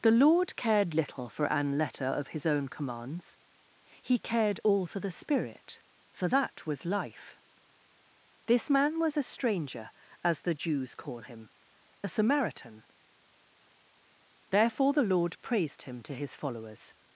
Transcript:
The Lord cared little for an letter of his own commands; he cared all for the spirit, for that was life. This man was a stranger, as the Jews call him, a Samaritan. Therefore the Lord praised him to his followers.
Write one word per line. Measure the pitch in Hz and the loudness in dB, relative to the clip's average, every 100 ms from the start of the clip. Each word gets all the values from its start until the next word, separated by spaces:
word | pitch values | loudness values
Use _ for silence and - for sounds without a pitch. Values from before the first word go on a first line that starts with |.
The | 233 | 6
Lord | 226 285 339 359 | 6 8 6 2
cared | - 233 214 190 | -2 2 2 4
little | 156 151 - 123 | 0 0 -6 -8
for | - | -2
an | 151 151 143 139 | 0 2 2 0
letter | 151 - | -2 -2
of | 131 135 139 | -2 -2 -4
his | 156 165 | -2 0
own | 147 139 | 0 0
commands; | - 139 120 120 170 - - _ _ _ _ _ - | -4 -6 -4 -6 -8 -10 -20 _ _ _ _ _ -20
he | - 247 | 0 0
cared | - 233 214 190 | 2 0 0 2
all | 220 202 180 | 2 2 2
for | 202 | -4
the | 190 | -6
spirit, | - - 285 123 - - - _ _ _ | -6 -2 0 0 -8 -14 -14 _ _ _
for | - 180 | -2 2
that | 269 254 - | 2 0 -6
was | - 143 | -6 -4
life. | 170 202 131 - - - _ _ _ _ _ _ _ _ _ _ - | -2 -2 -4 -12 -20 -20 _ _ _ _ _ _ _ _ _ _ 2
This | 233 - | 2 4
man | 277 285 320 | 2 2 2
was | 320 | 0
a | 294 | 0
stranger, | 254 - 247 190 143 120 110 _ - - | -4 -2 -2 0 -4 -8 -12 _ -20 -2
as | 175 160 | 0 0
the | 175 | 0
Jews | 151 165 147 127 | -2 0 -2 -2
call | - - 120 | -8 -10 -10
him, | 110 113 107 _ _ _ _ _ | -10 -14 -14 _ _ _ _ _
a | 190 | -4
Samaritan. | - 214 294 190 - 120 110 - _ _ _ _ _ _ _ _ _ _ _ _ _ _ _ _ | 0 2 2 0 -4 -14 -18 -20 _ _ _ _ _ _ _ _ _ _ _ _ _ _ _ _
Therefore | 196 226 - 269 | 4 4 4 2
the | 285 | 4
Lord | 214 185 170 - | 2 2 0 -4
praised | - 233 156 - | -2 0 0 -4
him | - 123 | -10 -10
to | - | -8
his | 127 143 | -6 -6
followers. | - 143 117 110 107 - - _ | -4 -6 -4 -8 -12 -16 -18 _